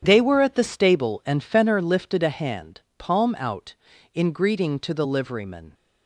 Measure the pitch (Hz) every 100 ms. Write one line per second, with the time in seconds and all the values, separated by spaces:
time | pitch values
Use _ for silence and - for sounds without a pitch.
0 | - 214 247 277 269 - 233 - 190 175
1 | 120 104 - 143 - 220 220 208 170 180
2 | - 185 160 - 147 101 78 95 _ _
3 | - 185 233 220 127 98 - - _ -
4 | _ 165 175 147 196 214 165 143 - 156
5 | 143 135 127 120 98 85 80 73 _ _